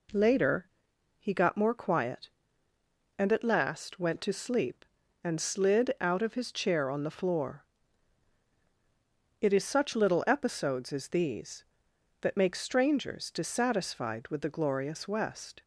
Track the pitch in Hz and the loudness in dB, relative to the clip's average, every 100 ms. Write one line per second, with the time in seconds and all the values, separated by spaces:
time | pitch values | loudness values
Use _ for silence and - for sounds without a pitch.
0 | _ 202 214 254 143 170 - _ _ _ | _ 2 4 6 2 0 -6 _ _ _
1 | _ _ - 190 175 - 214 240 - 160 | _ _ -4 2 2 4 0 0 0 0
2 | 120 - - _ _ _ _ _ _ _ | 0 -6 -16 _ _ _ _ _ _ _
3 | _ - 196 220 233 196 139 160 - - | _ -4 0 2 2 2 0 -4 -12 -4
4 | 175 160 - 190 - 240 127 - - _ | -2 -2 -6 -6 -2 -2 -2 -6 -20 _
5 | _ _ 175 160 - - 190 208 254 - | _ _ -4 -4 -4 2 4 4 2 0
6 | 175 185 220 254 240 - 208 165 131 143 | 0 0 -2 -4 -6 -4 0 0 0 -2
7 | 147 - 185 170 131 147 _ _ _ _ | -4 -2 -2 0 -2 -8 _ _ _ _
8 | _ _ _ _ _ _ _ _ _ _ | _ _ _ _ _ _ _ _ _ _
9 | _ _ _ _ 208 196 - 277 277 226 | _ _ _ _ 2 4 2 0 0 2
10 | 202 170 - 285 240 - 147 131 127 143 | 4 4 4 0 0 -2 -2 -2 -4 -8
11 | - 170 165 101 - - _ _ _ _ | -2 0 0 -2 -10 -16 _ _ _ _
12 | _ _ 180 - 185 - - 262 269 285 | _ _ -2 2 2 0 -2 2 4 2
13 | - - - - 160 - 247 214 - - | -2 -10 -8 -6 -4 0 0 0 -2 -6
14 | 120 110 - 151 151 160 151 135 139 160 | -4 -4 -6 -4 -4 -2 0 0 -4 -6
15 | - 214 151 - - - | -6 -4 -4 -6 -16 -18